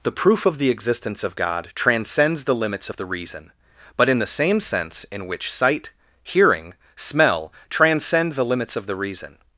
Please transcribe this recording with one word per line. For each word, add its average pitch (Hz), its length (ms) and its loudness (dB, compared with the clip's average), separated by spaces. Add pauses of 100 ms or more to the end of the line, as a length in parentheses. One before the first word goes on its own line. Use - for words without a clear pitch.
The 113 80 0
proof 202 360 4
of 165 100 2
the 139 140 2
existence 110 520 -4
of 101 120 -6
God 85 400 -4
transcends 135 720 2
the 131 100 2
limits 107 340 -4
of - 80 -8
the 98 100 -8
reason; 85 460 -8 (460)
but 123 120 4
in 127 120 2
the 104 60 0
same 196 340 0
sense 85 500 -6
in 98 160 -10
which 90 240 -6
sight, 139 400 0 (320)
hearing, 87 520 2 (200)
smell 101 580 0 (160)
transcend 160 680 2
the 131 100 0
limits 123 320 -2
of 101 100 -6
the 101 80 -4
reason. 92 440 -8 (180)